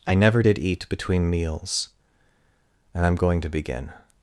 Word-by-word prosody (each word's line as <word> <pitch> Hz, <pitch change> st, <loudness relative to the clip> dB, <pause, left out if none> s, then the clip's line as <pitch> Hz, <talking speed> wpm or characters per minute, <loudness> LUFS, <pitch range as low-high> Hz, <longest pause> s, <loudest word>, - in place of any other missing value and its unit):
I 95 Hz, -, +3 dB
never 110 Hz, +4 st, +6 dB
did 110 Hz, -2 st, +4 dB
eat 90 Hz, -1 st, -3 dB
between 90 Hz, -2 st, -1 dB
meals, 85 Hz, +2 st, -2 dB, 1.1 s
and 85 Hz, -, 0 dB
I'm 85 Hz, 0 st, +3 dB
going 90 Hz, -1 st, +1 dB
to 80 Hz, -, -6 dB
begin. 75 Hz, -5 st, -6 dB
90 Hz, 155 wpm, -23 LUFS, 85-95 Hz, 1.1 s, never